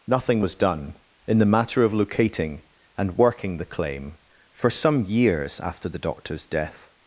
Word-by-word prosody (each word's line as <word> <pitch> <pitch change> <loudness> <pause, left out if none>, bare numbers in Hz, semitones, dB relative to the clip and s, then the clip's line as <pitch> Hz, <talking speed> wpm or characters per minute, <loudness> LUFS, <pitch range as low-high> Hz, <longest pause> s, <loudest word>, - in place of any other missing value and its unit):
Nothing 125 -3 +1
was 95 -5 0
done 80 -7 -1 0.3
in 110 - +3
the 110 - +6
matter 115 +4 +3
of 110 -2 +3
locating 105 -7 -1 0.3
and 95 -2 -3
working 120 -7 +2
the 85 - -7
claim 70 -3 -7 0.4
for 120 - +1
some 145 -2 +4
years 100 -9 +1
after - - -7
the - - -10
Doctor's - - -5
death. 75 -1 -6
105 Hz, 160 wpm, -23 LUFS, 80-115 Hz, 0.4 s, the